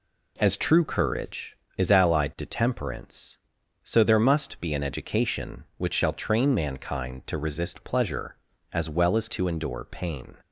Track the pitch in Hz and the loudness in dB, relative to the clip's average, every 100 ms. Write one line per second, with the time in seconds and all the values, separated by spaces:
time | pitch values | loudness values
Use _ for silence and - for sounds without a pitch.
0 | _ _ _ - 208 - - 170 165 - | _ _ _ 0 2 2 4 4 4 0
1 | 69 60 55 - - _ _ - 92 98 | 0 0 -6 -10 -14 _ _ -2 4 6
2 | 90 80 71 - 73 - 120 - 69 57 | 6 4 0 -4 -6 0 -2 -2 -6 -6
3 | - - - - _ _ _ _ - 117 | -8 -4 -4 -8 _ _ _ _ 0 4
4 | 104 110 120 147 - - 82 73 71 - | 6 4 4 2 0 -4 -4 -2 -2 -6
5 | - 110 120 - 55 53 - _ 90 - | -4 -2 0 -2 -6 -10 -16 _ -2 0
6 | 80 - - 110 139 110 73 67 - 67 | 0 -2 -2 2 2 2 0 -4 -6 -6
7 | 62 64 - 76 78 76 85 - - 127 | -6 -8 -6 -2 -2 -2 -2 -4 -4 -2
8 | 107 65 50 - _ _ _ 87 80 76 | 0 -4 -8 -16 _ _ _ -4 -2 2
9 | 87 107 - - 90 82 73 60 - - | 2 2 0 -2 -2 0 -4 -6 -10 -6
10 | 90 71 50 50 _ | -6 -6 -10 -18 _